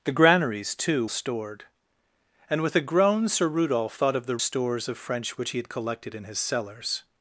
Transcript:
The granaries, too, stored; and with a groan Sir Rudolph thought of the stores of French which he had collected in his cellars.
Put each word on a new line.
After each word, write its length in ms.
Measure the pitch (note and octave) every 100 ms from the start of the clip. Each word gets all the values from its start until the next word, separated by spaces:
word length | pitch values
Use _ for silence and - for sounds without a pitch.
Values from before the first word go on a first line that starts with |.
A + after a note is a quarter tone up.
The 80 | -
granaries, 600 | C3+ E3 F3+ C#3+ G#2 G2+
too, 320 | - - D3 A2
stored; 580 | - - A#2 G#2+ G#2 - _ _ _ _ _ _ _ _
and 140 | D#3
with 120 | D#3+
a 60 | E3+
groan 480 | C3+ E3+ G3 G#3+ A3+
Sir 180 | - E3+
Rudolph 480 | D#3 E3 A#2+ A2+
thought 220 | - C3+
of 120 | C3 A#2+
the 100 | A#2+
stores 480 | - C3+ B2 A#2+ A#2+
of 100 | A#2+
French 400 | - B2 A2+ -
which 140 | B2
he 60 | B2
had 100 | A#2
collected 460 | C3 A2+ A#2 A2
in 100 | A2
his 160 | G2+ G#2+
cellars. 640 | - B2 G2+ A2+ - - _ _